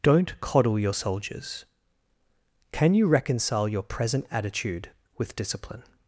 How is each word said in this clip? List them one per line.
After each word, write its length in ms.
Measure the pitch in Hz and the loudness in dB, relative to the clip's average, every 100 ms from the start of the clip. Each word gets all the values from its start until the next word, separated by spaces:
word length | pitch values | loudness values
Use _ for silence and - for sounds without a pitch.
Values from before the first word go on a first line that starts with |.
Don't 360 | 147 160 185 - | 6 4 2 -6
coddle 380 | - 139 117 107 | 2 2 4 2
your 160 | 101 | 0
soldiers. 720 | 98 104 95 - - - - - _ _ _ _ _ _ _ _ _ _ | -2 -4 -4 -8 -12 -12 -14 -16 _ _ _ _ _ _ _ _ _ _
Can 240 | - 156 | 2 4
you 120 | 208 208 | 6 6
reconcile 600 | 143 - 123 - 110 107 | 4 2 -2 0 0 0
your 160 | 104 | -2
present 440 | - - 117 131 - | -4 -4 -2 -2 -4
attitude 600 | 117 101 - 107 85 - _ _ - | -6 -4 -4 -6 -6 -10 _ _ -8
with 180 | 113 | -8
discipline?" 480 | - 101 - - 120 - _ | -6 -8 -8 -10 -16 -18 _